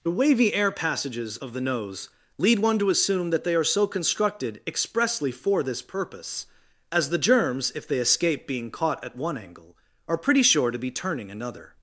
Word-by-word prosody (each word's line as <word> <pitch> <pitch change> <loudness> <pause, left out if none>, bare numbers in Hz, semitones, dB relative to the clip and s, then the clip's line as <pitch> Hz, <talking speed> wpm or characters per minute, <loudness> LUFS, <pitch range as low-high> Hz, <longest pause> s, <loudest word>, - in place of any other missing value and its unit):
The 170 - 0
wavy 245 - +4
air 205 -1 +3
passages 120 - -3
of 120 0 -10
the 130 - -6
nose 120 -7 -4 0.3
lead 205 +6 +4
one 225 0 +3
to 200 -1 +1
assume 185 -1 +2
that 165 - 0
they 175 - -1
are 165 -2 +2
so 205 +6 +3
constructed 200 - -1
expressly 230 - -1
for 190 +11 0
this 125 -3 -4
purpose, 190 +8 -7 0.5
as 170 -5 +2
the 175 +1 0
germs, 135 - +3
if - - -8
they - - -2
escape 145 +4 +2
being 120 -4 -5
caught 160 -1 -2
at - - -11
one 155 +2 -4
angle, 85 -5 -17 0.3
are 165 - 0
pretty 275 +9 +4
sure 130 - +6
to 120 - -6
be 130 +1 -5
turning 130 - -5
another. 120 +4 -10
160 Hz, 195 wpm, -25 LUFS, 125-200 Hz, 0.5 s, sure